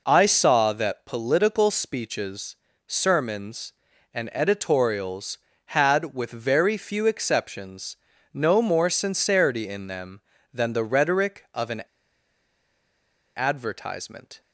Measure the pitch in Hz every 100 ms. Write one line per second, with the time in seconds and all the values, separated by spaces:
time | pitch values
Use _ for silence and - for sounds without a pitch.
0 | - 156 202 - 160 120 110 107 107 -
1 | - 123 113 165 214 214 214 - - 131
2 | 113 - 98 98 - - _ _ _ -
3 | 190 170 120 104 101 113 - _ _ _
4 | _ 120 113 127 160 202 - 139 120 101
5 | 95 92 - - _ _ _ 156 139 147
6 | 151 131 120 117 120 143 185 214 - 208
7 | 220 220 - 139 - - 95 95 - -
8 | _ _ _ 139 156 202 233 165 170 -
9 | 196 190 - 190 160 117 101 101 95 92
10 | 92 98 _ _ _ 120 117 117 110 131
11 | 151 185 196 196 _ 117 117 110 - _
12 | _ _ _ _ _ _ _ _ _ _
13 | _ _ _ - 131 143 117 - 101 95
14 | - 98 117 - _